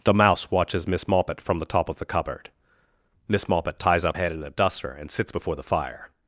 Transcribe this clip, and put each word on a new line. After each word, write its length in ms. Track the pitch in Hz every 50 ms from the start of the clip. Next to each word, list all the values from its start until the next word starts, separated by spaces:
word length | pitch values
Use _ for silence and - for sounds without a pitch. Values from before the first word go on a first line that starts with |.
| _
The 100 | 107 101
Mouse 340 | 104 104 101 87 - - -
watches 380 | - 92 87 - - 90 78
Miss 200 | 90 92 85 -
Moppet 320 | - 95 92 87 - - -
from 200 | - - 95 85
the 60 | -
top 220 | _ - 92 80
of 120 | - 78 -
the 80 | -
cupboard. 420 | - - 85 78 76 - - _ - _ _ _ _ _ _ _ _ _ _ _ _ _ _ _
Miss 200 | - 104 98 -
Moppet 300 | - 92 85 80 - -
ties 260 | _ - 92 87 85 85
up 140 | 82 78
head 180 | 90 90 85
in 100 | 82 80
a 80 | 76 71
duster 400 | - - 98 92 - - - 67
and 220 | 65 73 76 73
sits 180 | - - 104
before 280 | - - 85 - 85 80
the 80 | 69 -
fire. 460 | - 95 80 69 64 62 - - - _ _ _